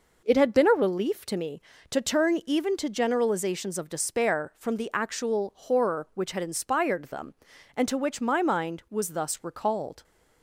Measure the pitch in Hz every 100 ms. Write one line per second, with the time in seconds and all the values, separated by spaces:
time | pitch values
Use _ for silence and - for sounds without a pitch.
0 | _ _ - 254 269 254 339 403 196 180
1 | 247 415 - 185 160 143 _ - - 269
2 | - 302 330 339 - 302 349 392 294 208
3 | 233 247 226 196 190 180 202 175 156 165
4 | - - 233 156 151 _ 233 226 233 -
5 | 220 - 233 220 202 _ - 254 226 160
6 | 156 - 185 185 170 165 - 269 339 175
7 | 147 - 78 _ _ - - - 254 269
8 | 285 - 233 302 339 180 165 170 _ 208
9 | 180 165 156 - 170 - 214 220 147 -
10 | _ _ _ _